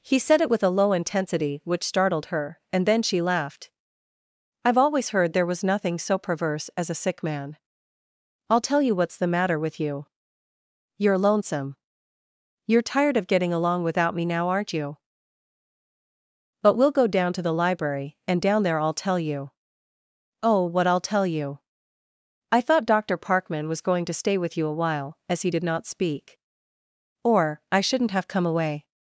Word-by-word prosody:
he 270 - +2
said 310 +5 +4
it 325 - +2
with 225 -3 +1
a 190 - +5
low 200 +2 +3
intensity 170 -5 -2
which 175 +1 -3
startled 185 -5 +1
her, 155 -3 -5
and 185 0 +1
then 220 +2 +3
she 190 -5 +1
laughed. 175 - -3 1.0
"I've 245 +1 +4
always 275 -1 +3
heard 180 -5 +1
there 180 -1 +1
was 175 - -5
nothing 190 -3 -1
so 195 +4 0
perverse 165 -5 -4
as 175 -2 -3
a 170 - -4
sick 185 +2 -3
man. 150 -2 -6 0.9
I'll 230 +2 +5
tell 285 +5 +2
you 245 -6 +2
what's 175 -2 -1
the 175 -1 -1
matter 175 -2 +1
with 155 0 -5
you. 145 -2 -5 0.9
You're 200 -2 +3
lonesome. 175 -10 0 0.9
You're 230 +2 +4
tired 280 +4 +1
of 210 -6 0
getting 180 -2 +2
along 175 +1 0
without 170 +1 0
me 170 0 -2
now 170 +1 -1
aren't 195 +2 -2
you? 150 -2 -5 1.7
But 205 -1 +7
we'll 270 +5 +5
go 270 -4 +4
down 185 -4 +1
to 180 - -5
the 170 -2 -1
library, 155 -5 -2
and 180 -1 0
down 205 +2 +3
there 165 -4 +1
I'll 155 +1 0
tell 185 +3 -1
you 145 -4 -5 0.9
oh, 215 -5 +4
what 180 +1 0
I'll 180 0 +3
tell 200 +1 0
you! 145 -4 -4 0.9
I 230 - +6
thought 315 0 +3
Doctor 215 -4 +2
Parkman 175 -4 -2
was 160 0 -3
going 180 0 0
to 170 0 -5
stay 200 +3 0
with 170 -2 -5
you 160 -2 0
a 150 - -4
while," 155 -2 -3
as 175 -2 -1
he 180 - 0
did 170 -1 -1
not 165 -1 -3
speak 160 -8 -5 0.8
"or 165 -10 +2
I 190 - +5
shouldn't 245 +2 +1
have 190 -2 -2
come 185 -2 -1
away." 160 -3 -2
180 Hz, 180 wpm, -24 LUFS, 160-200 Hz, 1.7 s, But